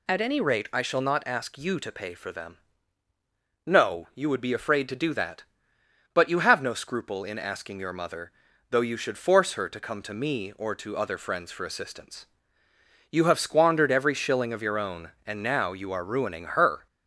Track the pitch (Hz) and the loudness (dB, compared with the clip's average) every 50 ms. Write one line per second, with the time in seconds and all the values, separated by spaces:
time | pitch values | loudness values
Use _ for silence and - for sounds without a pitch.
0 | _ - 190 190 220 247 285 294 208 147 123 107 107 - - 123 123 - - 131 | _ -2 -2 -2 0 -2 0 0 2 2 2 2 0 -2 -4 -4 -2 0 -2 -2
1 | 131 139 143 147 - - 123 120 113 - - - 143 185 196 156 - 113 - - | 0 0 0 -2 -2 -4 -6 -6 -6 -8 -14 -8 -4 -4 -4 -4 -4 -8 -10 -8
2 | 101 92 87 - - 95 85 87 82 85 85 _ _ _ _ _ _ _ _ _ | -10 -10 -10 -10 -10 -10 -10 -10 -12 -12 -16 _ _ _ _ _ _ _ _ _
3 | _ _ _ _ _ _ _ _ _ _ _ _ _ 156 185 180 123 101 87 85 | _ _ _ _ _ _ _ _ _ _ _ _ _ 6 6 6 6 6 0 -6
4 | 82 - _ 127 139 156 135 117 113 123 120 113 - - 151 143 135 131 135 127 | -10 -14 _ -4 -2 0 0 0 0 0 0 0 2 2 2 2 2 -2 -4 -2
5 | 165 165 143 113 90 85 82 - - _ _ _ _ _ _ _ _ _ _ _ | -2 -2 0 -2 -4 -4 -6 -16 -20 _ _ _ _ _ _ _ _ _ _ _
6 | _ _ _ 170 165 156 170 175 170 233 247 160 135 123 113 - - - 123 117 | _ _ _ 4 4 4 4 4 6 6 6 6 4 -2 -2 -4 -6 -4 -4 -4
7 | - - 101 95 98 98 107 110 - 101 98 - - - 104 95 95 92 90 90 | -4 -4 -6 -4 -4 -6 -6 -6 -6 -6 -6 -6 -8 -10 -8 -8 -6 -8 -6 -6
8 | 87 85 85 85 85 - _ _ _ _ _ _ _ _ - 120 120 117 117 110 | -8 -8 -8 -10 -12 -14 _ _ _ _ _ _ _ _ 2 2 2 2 -2 -4
9 | - 123 104 - - - 185 190 180 - - - 95 85 - 107 - - 113 101 | -4 -6 -8 -2 4 6 6 6 6 4 -4 -4 -6 -6 -6 -12 -8 -8 -8 -8
10 | 98 - 104 107 135 151 143 117 95 98 107 - 107 110 101 - - 107 104 - | -8 -10 -6 -4 -4 -2 -2 -4 -4 -8 -8 -6 -6 -6 -4 -6 -6 -6 -4 -4
11 | 107 - 98 87 - - 95 90 87 - - - 92 82 - - 90 - - - | -4 -4 -4 -8 -4 -6 -6 -6 -6 -12 -10 -8 -8 -8 -6 -8 -10 -10 -12 -18
12 | - _ - - - _ _ _ _ _ _ _ _ _ _ _ _ _ _ _ | -18 _ -18 -20 -20 _ _ _ _ _ _ _ _ _ _ _ _ _ _ _
13 | _ _ - 160 160 170 160 - - - - 151 165 165 165 156 151 135 131 135 | _ _ 2 2 4 4 4 2 2 2 6 6 6 8 8 6 4 6 4 4
14 | 135 151 139 - - - 135 127 123 117 117 104 110 107 104 107 104 95 90 85 | 4 2 0 0 0 2 2 2 2 -2 -4 -4 -2 -2 -2 -2 -2 -4 -6 -8
15 | 85 85 _ _ _ - 107 104 104 117 139 135 104 90 95 95 98 95 92 92 | -12 -16 _ _ _ -10 -8 -4 -2 -2 0 0 0 -2 -4 -6 -6 -4 -4 -4
16 | 87 95 117 135 127 101 85 82 87 - - 156 175 120 73 - - _ _ _ | -4 -2 -2 -2 -2 -2 -4 -8 -10 -4 2 2 2 2 2 -4 -14 _ _ _
17 | _ | _